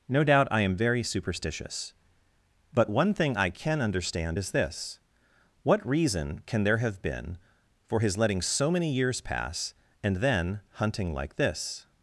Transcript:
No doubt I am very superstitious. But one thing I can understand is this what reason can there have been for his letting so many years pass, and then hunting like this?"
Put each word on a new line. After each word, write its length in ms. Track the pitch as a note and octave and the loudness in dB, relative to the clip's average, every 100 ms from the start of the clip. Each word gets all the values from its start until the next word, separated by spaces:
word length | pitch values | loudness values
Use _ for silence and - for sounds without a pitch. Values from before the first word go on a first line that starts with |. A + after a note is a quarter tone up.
| - | 0
No 140 | C3 | 2
doubt 240 | D3+ C#3 C3 | 6 6 6
I 100 | A2 | 4
am 140 | G2 | 2
very 280 | F2+ A#2 A#2+ | 4 2 2
superstitious. 880 | A2+ G2+ F2+ F2 E2 - - - - _ _ _ _ _ _ _ _ | 0 -2 -2 -4 -6 -6 -10 -10 -10 _ _ _ _ _ _ _ _
But 160 | - A2 | 2 2
one 240 | G#2+ F#3+ | 4 2
thing 240 | G3+ D#3 G#2+ | 2 2 2
I 120 | F#2 | 0
can 320 | - D#3 D#3 | 0 -2 0
understand 580 | A2+ F#2 F2+ F2 E2 E2 | 0 0 -2 -2 -2 -2
is 140 | F#2 | -2
this 480 | D3 D#2 - - - _ _ _ _ _ _ | -2 -2 -4 -12 -14 _ _ _ _ _ _
what 240 | C3 G#3+ E3 | 0 2 2
reason 560 | E3 D#3 F#2 D2 E2 - | 0 2 0 -4 -8 -4
can 160 | A2 | 0
there 140 | G2+ A2+ | 2 2
have 240 | B2 F#2+ | 0 -2
been 340 | D#2+ B1 B1+ F2 _ _ _ _ _ | -4 -4 -8 -12 _ _ _ _ _
for 140 | A2+ | 0
his 160 | A2 F#2 | 0 2
letting 240 | A2+ F#2 | 0 0
so 300 | - - C#3+ | -2 -2 0
many 200 | F3 E3 | 0 0
years 300 | B2+ B2+ A#2+ | 0 0 -2
pass, 540 | - A#1+ A#1+ - - _ _ _ | -6 -6 -6 -8 -10 _ _ _
and 140 | G#2 F#2 | -2 0
then 440 | C3 G#2 E2+ G#2 _ | 2 2 0 -4 _
hunting 400 | - G#2+ - F2+ | -4 -4 -2 -4
like 240 | C#2 C#2 - | -4 -6 -2
this?" 500 | C3 D2+ - - _ _ | -2 -2 -10 -12 _ _